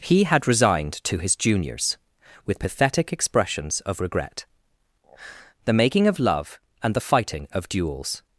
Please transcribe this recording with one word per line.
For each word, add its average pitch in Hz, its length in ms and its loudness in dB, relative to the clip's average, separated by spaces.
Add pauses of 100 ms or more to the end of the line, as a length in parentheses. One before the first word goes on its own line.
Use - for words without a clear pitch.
He 190 220 4
had 156 240 2
resigned 98 460 2 (100)
to 92 160 -4
his 87 160 0
juniors, 85 600 -2 (500)
with 101 100 -2
pathetic 139 560 0
expressions - 680 -2
of 95 200 -6
regret, 87 440 -6 (1200)
the 113 80 2
making 131 340 4
of 202 120 0
love 85 400 0 (220)
and 110 140 0
the - 40 0
fighting 107 520 0
of 90 160 -4
duels. 80 540 -4 (160)